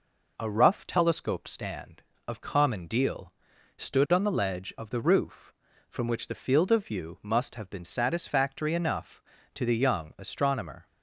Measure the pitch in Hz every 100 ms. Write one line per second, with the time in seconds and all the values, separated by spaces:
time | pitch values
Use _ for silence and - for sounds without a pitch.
0 | _ _ _ - 113 104 139 - - -
1 | 170 160 - 90 - - 101 80 80 85
2 | _ _ - 117 - 143 147 101 82 113
3 | 131 80 - _ _ _ _ - - 135
4 | 143 180 208 151 98 92 95 - 110 120
5 | 135 196 - - - _ _ _ _ -
6 | 117 117 - 110 - 135 185 226 - 101
7 | 82 - 104 113 - - 101 95 87 -
8 | 123 170 - 139 135 - 151 170 165 90
9 | - - _ - _ - 117 117 131 92
10 | 80 - 98 - 139 131 85 73 _ _